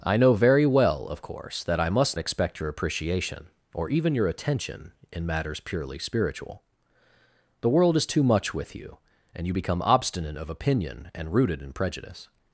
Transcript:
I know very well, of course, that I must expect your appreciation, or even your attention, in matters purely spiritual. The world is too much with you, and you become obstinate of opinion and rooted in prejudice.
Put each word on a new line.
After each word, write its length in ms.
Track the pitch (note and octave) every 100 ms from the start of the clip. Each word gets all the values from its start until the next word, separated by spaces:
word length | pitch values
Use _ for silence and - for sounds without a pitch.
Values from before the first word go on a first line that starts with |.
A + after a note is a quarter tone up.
I 140 | - G#2+
know 160 | B2+
very 320 | G#2+ A#2+ C#3
well, 420 | D3 C3 A2 D2+ -
of 140 | -
course, 420 | - - - -
that 160 | - E2
I 100 | E2
must 280 | G#2+ C#3 -
expect 400 | - - E2+ -
your 100 | D#2
appreciation, 800 | - E2 - D#2+ F2+ - - - _ _
or 160 | - -
even 260 | D3+ E3
your 120 | C3+ F#2+
attention, 680 | - - C#3 - - - _ _
in 120 | E2+
matters 360 | E2 D#2+ D2+ D2
purely 380 | - F2 C2+ C#2+
spiritual. 640 | - A#2 F2 - - - _ _ _ _ _ _ _ _ _ _
The 80 | A#2
world 280 | D3+ F3+ D#3+
is 80 |
too 180 | - D#3
much 300 | C3 G#2 -
with 220 | D#2 -
you, 240 | A2 - - _ _ _
and 120 | - F2
you 60 |
become 320 | F#2 F2+ F2
obstinate 540 | G2 B2 - F2+ D#2 D2+
of 120 | D#2+
opinion 600 | F2 - C3+ D2 B1 -
and 200 | - D#2+
rooted 260 | G#2 A#2+ D2
in 120 | C#2
prejudice. 560 | - F#2 - - - - _ _